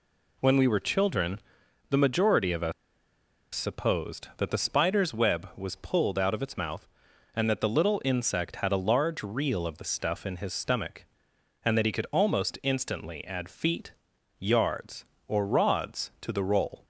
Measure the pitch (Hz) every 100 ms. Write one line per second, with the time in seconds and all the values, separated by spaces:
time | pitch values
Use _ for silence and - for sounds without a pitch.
0 | _ _ _ _ 135 135 131 104 - -
1 | 202 120 87 101 _ _ _ _ _ 139
2 | 139 123 208 160 95 85 82 - _ _
3 | _ _ _ _ _ - 104 - 120 90
4 | 78 - - - 98 107 - 139 170 202
5 | 180 110 110 85 - - 95 - - 180
6 | 113 95 95 107 135 - 80 78 _ _
7 | _ _ _ - 113 107 107 120 190 208
8 | 135 127 - 92 87 - 98 95 95 123
9 | 160 165 101 117 147 98 85 78 - -
10 | 85 82 101 90 95 - - 123 85 -
11 | - _ _ _ _ _ 117 110 110 107
12 | - 151 208 113 95 - 139 131 - 92
13 | 85 78 - 92 85 - 165 170 - _
14 | _ _ _ _ 98 113 92 - - -
15 | - _ - 107 101 131 202 90 80 -
16 | - _ - 101 95 101 78 -